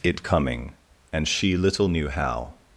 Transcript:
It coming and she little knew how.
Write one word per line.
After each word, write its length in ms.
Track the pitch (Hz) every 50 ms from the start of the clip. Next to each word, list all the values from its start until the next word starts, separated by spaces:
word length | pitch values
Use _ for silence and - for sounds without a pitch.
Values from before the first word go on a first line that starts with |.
| -
It 200 | 90 82 -
coming 520 | - - 95 80 71 64 60 60 64 69 - _ _ _ _ _ _ _
and 140 | - 80 78
she 300 | - - - - 95 90
little 320 | 90 92 98 - - 104
knew 200 | 92 85 80 76
how. 460 | 71 65 78 73 64 58 58 60 62 - - _ _ _